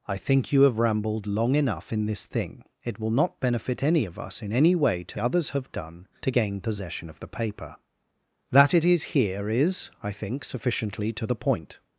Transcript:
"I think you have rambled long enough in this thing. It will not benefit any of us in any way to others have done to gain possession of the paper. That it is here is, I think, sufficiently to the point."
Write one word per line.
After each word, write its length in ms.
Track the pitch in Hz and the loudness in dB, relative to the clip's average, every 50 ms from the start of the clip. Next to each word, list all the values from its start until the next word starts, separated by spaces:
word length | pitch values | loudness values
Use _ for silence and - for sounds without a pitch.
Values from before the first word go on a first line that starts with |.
| _ | _
"I 100 | - 98 | -4 -6
think 340 | 98 - - 135 135 117 - | -4 0 2 2 2 2 2
you 120 | 143 139 139 | 4 6 6
have 160 | 139 117 107 | 6 6 4
rambled 480 | 117 113 107 107 104 110 107 113 101 | 2 2 2 2 0 -2 -2 -2 -2
long 280 | 104 101 110 113 123 135 | -2 0 0 2 2 2
enough 380 | 151 147 120 92 80 - - 110 | 2 2 0 -2 -4 -6 -4 -2
in 120 | 107 107 | -2 0
this 200 | 107 107 - - | -2 -2 -4 -4
thing. 400 | - - 117 98 85 - 123 - _ _ _ _ | -4 -2 -4 -4 -4 -8 -16 -20 _ _ _ _
It 160 | 120 104 110 | -8 -6 -4
will 120 | 110 110 | -2 0
not 280 | 113 127 165 - _ _ | 2 2 2 0 _ _
benefit 440 | - 123 123 113 - - 123 - 135 | -2 0 0 -2 -2 -4 -4 0 0
any 220 | 147 175 160 110 | 2 2 2 0
of 140 | 90 87 98 | 0 -4 -8
us 220 | 95 98 - - | -8 -6 -6 -6
in 100 | 110 101 | -4 -2
any 240 | 107 127 147 175 185 | 2 4 4 4 4
way 280 | 165 147 117 92 87 90 | 4 2 2 0 0 -4
to 140 | - - - | -8 -4 -2
others 320 | 107 123 147 180 151 - | -2 0 0 0 -2 0
have 200 | - 139 131 - | -4 -4 -6 -4
done 360 | - - 80 82 82 87 92 _ _ _ | -8 -8 -8 -8 -12 -14 -18 _ _ _
to 100 | - 135 | -4 0
gain 320 | 113 120 110 101 101 98 | 0 2 0 0 -2 -2
possession 500 | - 113 107 95 98 82 - - - 82 | -2 -4 -4 -2 -4 -6 -8 -8 -10 -10
of 100 | 78 _ | -10 _
the 80 | - - | -12 -10
paper. 480 | - - 117 107 - - 82 76 76 _ _ _ _ _ _ _ _ _ _ _ _ _ _ _ | -6 -4 -4 -4 -4 -8 -12 -12 -12 _ _ _ _ _ _ _ _ _ _ _ _ _ _ _
That 220 | - 135 139 143 - | 6 6 6 6 4
it 100 | 175 147 | 4 4
is 300 | 180 175 160 - - - | 4 2 2 0 0 2
here 340 | 147 113 95 92 101 101 104 | 2 2 2 0 -4 -2 0
is, 420 | 110 123 143 185 180 - - - _ _ | 2 2 2 2 0 -2 -4 -6 _ _
I 100 | - 104 | -6 -6
think, 320 | 101 - 107 98 120 143 - | -4 -4 -4 -4 -4 -4 -4
sufficiently 680 | - - 120 - 120 - - 113 104 95 - 104 110 110 | -6 -6 -2 -2 -2 -2 0 -4 -4 -2 -2 -4 -2 -2
to 120 | - 117 | -4 -2
the 100 | 101 120 | -4 -4
point." 440 | - - 143 120 85 80 _ - - _ _ _ | -2 0 0 0 0 -2 _ -18 -20 _ _ _